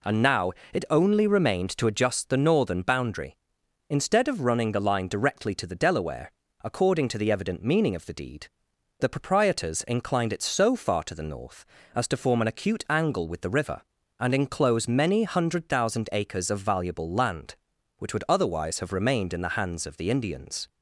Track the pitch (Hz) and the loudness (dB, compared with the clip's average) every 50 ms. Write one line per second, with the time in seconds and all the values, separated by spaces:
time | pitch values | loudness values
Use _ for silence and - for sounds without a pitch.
0 | _ 101 107 110 120 139 135 107 90 92 - - - - - - - - 156 151 | _ 0 2 4 4 4 4 4 0 -2 -4 -8 -20 -6 -6 -6 0 2 4 4
1 | 175 202 208 208 214 208 202 202 170 120 98 87 92 95 - - 123 113 107 - | 4 4 4 4 4 4 4 4 4 4 2 2 -2 -4 -2 0 0 0 2 2
2 | 123 123 - - - _ 131 131 139 160 165 147 123 92 90 90 92 - 127 127 | 0 0 0 -4 -2 _ 2 4 4 4 4 4 4 2 -2 -2 0 0 0 0
3 | 123 117 90 - 69 67 _ _ _ _ _ _ _ _ _ _ _ _ 143 143 | 0 -4 -4 -6 -8 -10 _ _ _ _ _ _ _ _ _ _ _ _ -2 -2
4 | - - - 226 254 302 269 196 131 120 117 120 113 110 101 101 101 101 101 98 | 2 4 4 4 4 2 0 0 2 2 2 2 2 0 0 2 2 2 2 2
5 | 92 92 - 101 113 139 - - - - - - - 85 92 85 - 175 185 120 | 0 -2 -2 0 0 0 0 0 -4 -4 -4 -4 -6 -10 -4 0 2 2 2 2
6 | 87 78 65 62 - - _ _ _ _ _ _ - 110 - - 185 190 180 160 | -2 -4 -6 -8 -12 -16 _ _ _ _ _ _ -12 -10 -2 2 2 4 4 2
7 | 135 117 - 107 107 107 104 95 95 92 90 - 92 117 165 214 214 139 92 82 | 0 -2 -2 0 2 2 2 0 0 -4 -6 -2 0 0 2 2 2 0 -2 -4
8 | - - 80 - 69 64 65 - - - _ _ _ _ _ _ _ _ _ _ | -8 -12 -12 -10 -12 -12 -12 -16 -18 -20 _ _ _ _ _ _ _ _ _ _
9 | - 127 - - - - 190 202 214 196 - - - 80 80 - - - 120 123 | -4 -2 -2 -6 -4 0 2 4 4 2 2 0 -4 -4 -6 -6 -4 -2 -4 -4
10 | - - 139 123 117 110 101 - - - - - 190 233 262 220 - - 92 82 | -2 -2 -2 0 0 -2 -4 -4 -4 -4 2 2 4 2 2 0 0 0 0 0
11 | 82 - 87 78 78 78 73 62 60 62 - - - _ - - - _ - 120 | -2 -6 -10 -8 -8 -8 -8 -10 -12 -14 -18 -20 -20 _ -20 -20 -20 _ -4 -4
12 | 117 - - 127 - 135 120 117 113 110 - - - 196 226 - - - 151 160 | -2 -2 -2 0 2 2 4 4 2 0 -2 -2 -2 -2 -2 -2 -2 -2 0 0
13 | 160 156 120 98 82 80 85 - - 92 104 147 151 - - - _ _ _ _ | 2 0 0 -2 -2 -4 -6 -6 -4 -2 0 0 -2 -2 -8 -10 _ _ _ _
14 | _ _ _ _ 127 123 131 135 143 - - - 151 127 117 113 - - 120 131 | _ _ _ _ -2 0 2 2 0 -2 0 2 2 4 4 2 0 0 2 2
15 | 151 175 196 220 226 180 - 180 170 170 170 175 160 _ 147 127 117 113 - 117 | 2 2 2 2 0 0 0 0 0 0 -2 -2 -4 _ -2 0 0 0 -2 -4
16 | 107 - - 104 101 - - 95 90 - 104 101 98 107 98 92 90 90 82 - | -4 -2 -2 -4 -4 -2 -4 -4 -2 -2 -2 -2 0 0 0 0 0 -4 -4 -6
17 | 80 82 87 233 127 113 87 78 - - - _ _ _ _ _ _ _ _ _ | -6 -2 0 0 0 0 -2 -8 -12 -18 -20 _ _ _ _ _ _ _ _ _
18 | - - - 104 - - 170 196 185 104 82 78 78 80 - - 95 87 98 92 | -10 -6 -6 -4 0 0 2 2 2 0 0 -2 -4 -4 -4 -6 -6 -4 -2 0
19 | 101 127 135 113 95 87 90 87 90 85 - - 101 90 85 82 - - - - | 0 2 0 0 -2 -2 -4 -4 -4 -4 -2 -4 -4 -4 -4 -6 -8 -10 -8 -4
20 | 85 95 123 139 113 95 76 65 - - - - - _ _ _ | -2 0 0 0 -2 -4 -6 -8 -10 -12 -10 -10 -10 _ _ _